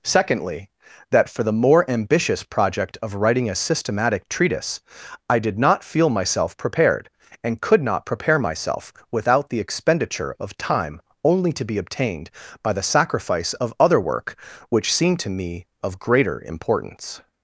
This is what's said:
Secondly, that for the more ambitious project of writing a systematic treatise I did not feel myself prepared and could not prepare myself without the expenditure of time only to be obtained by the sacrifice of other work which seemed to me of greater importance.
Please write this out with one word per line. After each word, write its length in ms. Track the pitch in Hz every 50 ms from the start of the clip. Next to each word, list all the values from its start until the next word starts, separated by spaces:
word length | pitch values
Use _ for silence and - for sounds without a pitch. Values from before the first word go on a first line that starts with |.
| _
Secondly, 640 | - - 185 165 - 131 104 - 90 80 73 98 _ _ _ _ - - - - _
that 180 | - 117 101 -
for 140 | - - 113
the 100 | 110 107
more 340 | 110 123 131 151 170 180
ambitious 540 | - 123 113 107 101 143 170 - - 98 -
project 560 | - _ - - 101 98 92 101 98 - - - -
of 100 | 107 101
writing 340 | 98 104 110 120 127 123
a 80 | 107 92
systematic 720 | - - - 160 - - - 104 101 110 120 104 92 _ _
treatise 520 | - - 170 180 85 - - - - - _ _ - - - - - - _ -
I 80 | 123
did 220 | 117 107 110 95 104
not 240 | 127 151 190 - -
feel 260 | - - 151 165 151
myself 480 | 117 101 90 - - 104 82 - -
prepared 540 | - - 117 - - 165 117 73 55 - - _ _ _ _ - _ -
and 180 | 120 113 -
could 220 | - - 226 202 139
not 240 | 117 98 - -
prepare 320 | - 123 107 - - 156 151
myself 520 | 117 82 80 - - 78 - - - - _ - - _
without 400 | - 110 - 123 123 143 143 _
the 80 | 127 110
expenditure 760 | 95 - - - _ 160 165 165 123 - - - 78 69 - _
of 180 | - 101 -
time 440 | - - - 156 120 85 76 76 - _ _ _ _ -
only 300 | 151 175 190 180 175 147
to 120 | - 123
be 120 | 107 110
obtained 540 | 101 87 - - - 135 113 87 73 80 - _ - - - - - -
by 100 | 110 101
the 80 | 98
sacrifice 720 | 95 - - 147 165 - - 113 - - 92 85 85 - -
of 220 | - 123 113 - -
other 220 | 151 175 175 123
work 380 | 90 78 62 58 _ - - - - - - - - _
which 240 | 117 110 - - -
seemed 260 | - 165 180 180 -
to 100 | - 107
me 380 | 95 95 92 87 87 87 - _ _ _ -
of 160 | 98 90 92
greater 420 | - - 120 131 131 92 69 60
importance. 800 | - - 82 80 - - 110 - 50 - - - - - - - _ _ _ _